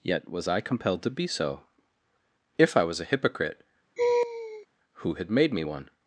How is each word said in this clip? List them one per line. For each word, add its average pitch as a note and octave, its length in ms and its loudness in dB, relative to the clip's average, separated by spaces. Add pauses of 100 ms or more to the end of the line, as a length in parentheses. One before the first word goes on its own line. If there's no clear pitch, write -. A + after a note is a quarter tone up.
Yet, F2 260 -2
was F2 180 -4
I F2+ 140 0
compelled G2 420 -2
to - 60 0
be F3 180 -4
so? C#2+ 340 -4 (960)
If D#3 180 6
I G2 80 8
was E2+ 160 0
a E2+ 60 -6
hypocrite, - 560 -2 (1400)
who E2 160 -2
had F2 140 -8
made C#3 220 2
me E2+ 120 -2
one? D2 280 -8 (180)